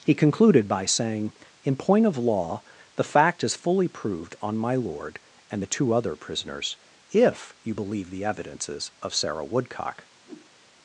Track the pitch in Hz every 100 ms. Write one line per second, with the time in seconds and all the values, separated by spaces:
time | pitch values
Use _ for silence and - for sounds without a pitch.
0 | - 147 151 - 226 143 101 101 95 -
1 | 113 110 107 - - _ 143 135 - 202
2 | 226 139 120 104 82 104 - - - -
3 | - 147 165 - 117 - 175 190 180 -
4 | 113 87 87 - 104 110 117 127 107 76
5 | 78 - _ _ _ 107 95 - 135 113
6 | 110 76 - 80 - 71 - - _ _
7 | _ 202 233 - - - 113 107 98 107
8 | 87 92 104 98 - 71 - 71 - _
9 | 98 - 82 78 71 117 123 - - -
10 | - _ _ - - _ _ _